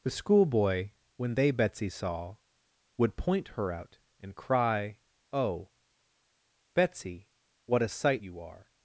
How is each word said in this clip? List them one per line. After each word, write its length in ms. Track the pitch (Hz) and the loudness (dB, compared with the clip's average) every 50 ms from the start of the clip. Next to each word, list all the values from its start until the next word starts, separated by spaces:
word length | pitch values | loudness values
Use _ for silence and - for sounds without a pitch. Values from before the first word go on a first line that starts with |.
| _ | _
The 60 | 127 | -6
schoolboy, 800 | - - - - 208 208 196 156 123 110 104 98 92 92 95 104 _ _ _ _ _ | -8 -6 2 6 6 6 6 6 4 2 2 2 2 0 -2 -6 _ _ _ _ _
when 160 | - 123 120 117 | -6 -4 -2 2
they 180 | 131 139 147 | 2 2 2
Betsy 380 | 131 120 113 101 - - 107 95 | 4 2 0 0 0 -4 -6 -6
saw, 480 | - - - 90 85 85 87 87 104 _ _ _ _ _ _ _ _ _ _ _ _ | -6 -4 -6 -4 -4 -4 -8 -10 -14 _ _ _ _ _ _ _ _ _ _ _ _
Would 220 | - 120 107 - | 2 2 2 2
point 320 | - - 180 185 196 - - | -2 -2 0 0 0 -2 -6
her 200 | - - 101 92 | -6 -4 -4 -4
out, 300 | 87 85 - - - _ _ _ _ _ | -4 -6 -10 -16 -20 _ _ _ _ _
and 140 | - 98 95 | -16 -14 -14
cry, 680 | - - - 131 123 120 117 110 104 104 104 107 _ _ _ _ _ _ _ - | -16 -2 0 2 2 4 2 0 0 -4 -6 -10 _ _ _ _ _ _ _ -4
"Oh! 360 | 139 127 104 87 87 92 _ _ _ _ _ _ _ _ _ _ _ _ _ _ _ _ _ _ _ _ _ _ | -2 -2 -2 -2 -4 -8 _ _ _ _ _ _ _ _ _ _ _ _ _ _ _ _ _ _ _ _ _ _
Betsy, 580 | 170 180 175 - - - 92 90 98 - _ _ _ _ _ _ _ _ | 0 0 0 -2 -10 -12 -10 -12 -12 -16 _ _ _ _ _ _ _ _
what 160 | - 123 120 | 0 2 2
a 80 | 117 107 | 2 0
sight 340 | - - - 143 135 123 | -4 0 0 0 0 0
you 180 | 101 92 87 85 | -4 -12 -12 -12
are! 320 | 85 80 87 95 - _ _ _ | -14 -14 -16 -20 -20 _ _ _